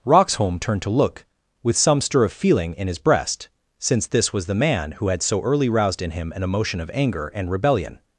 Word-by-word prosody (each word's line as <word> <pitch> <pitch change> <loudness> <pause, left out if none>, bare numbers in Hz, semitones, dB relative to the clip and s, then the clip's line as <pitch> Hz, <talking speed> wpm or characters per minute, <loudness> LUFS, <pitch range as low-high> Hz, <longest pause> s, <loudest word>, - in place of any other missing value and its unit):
Roxholm 105 - +4
turned 105 +2 -2
to - - -5
look - - 0 0.4
with 115 - +1
some 150 -4 +5
stir 140 - +3
of - - 0
feeling 85 - +1
in 100 -2 -6
his 90 -1 -5
breast, - - +1 0.3
since - - 0
this - - +2
was 100 -4 -4
the 100 - -3
man 100 - 0
who 100 - -3
had 90 -3 -2
so 95 +1 +1
early 140 -3 +1
roused 105 -6 +1
in 85 -2 -5
him 80 -1 -7
an 95 - -5
emotion 100 0 -2
of 80 - -8
anger 125 - -1
and 95 -2 -7
rebellion. 100 - 0
100 Hz, 220 wpm, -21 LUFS, 90-120 Hz, 0.4 s, some